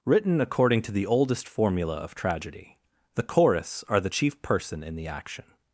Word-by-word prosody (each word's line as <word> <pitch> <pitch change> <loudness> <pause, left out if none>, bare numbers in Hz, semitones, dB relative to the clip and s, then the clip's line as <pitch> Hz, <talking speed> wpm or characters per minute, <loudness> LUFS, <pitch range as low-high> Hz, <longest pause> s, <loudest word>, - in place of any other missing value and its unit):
Written 185 -6 +3
according 125 -3 +3
to 115 - -8
the 100 -1 -1
oldest 120 +2 +1
formula 90 -7 0
of - - -10
tragedy, - - -6 0.3
the - - -1
chorus - - +2
are 100 - +3
the 95 -1 -3
chief 145 +6 -1
person 80 -2 -2
in 80 +1 -10
the 80 0 -9
action. 75 -3 -10
110 Hz, 180 wpm, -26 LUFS, 80-130 Hz, 0.3 s, Written